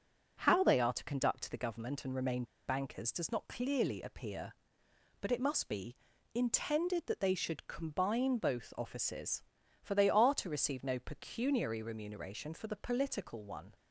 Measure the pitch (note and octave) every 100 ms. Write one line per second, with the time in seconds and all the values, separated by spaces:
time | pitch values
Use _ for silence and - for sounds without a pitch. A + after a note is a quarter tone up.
0 | _ _ _ - - F4+ D#4 C3 A#2+ -
1 | - C#3 C3 - - A#2 A#2 A2+ A#2 C#3
2 | C3+ C3 B2+ B2 A#2+ _ - C3 C#3 -
3 | A2+ - E3 A#3 - - B3+ C#4 E3+ G2+
4 | G#2 - A2+ F#2 F#2+ - _ _ _ _
5 | _ _ G3+ B3 C4 D#4 - G#3 F#3 -
6 | _ _ _ B3 B3 - - D4+ F4 F4
7 | - - F#3+ F#3+ - D#3 - - D#3+ D3+
8 | F#3+ A#3 C4 B3 D3+ B2 - - A#2 -
9 | - C#2 D#2 - - _ _ _ - G3+
10 | G3+ G#3 B3 C#4 F#3 D3 - C3 C3 B2+
11 | - - - - C4 C4+ B2+ A2+ A2 A2+
12 | G#2 G#2 D#2+ G#2 D3+ E3 G#3 G#3 - B3
13 | C#4 - - - G2+ - E2 - _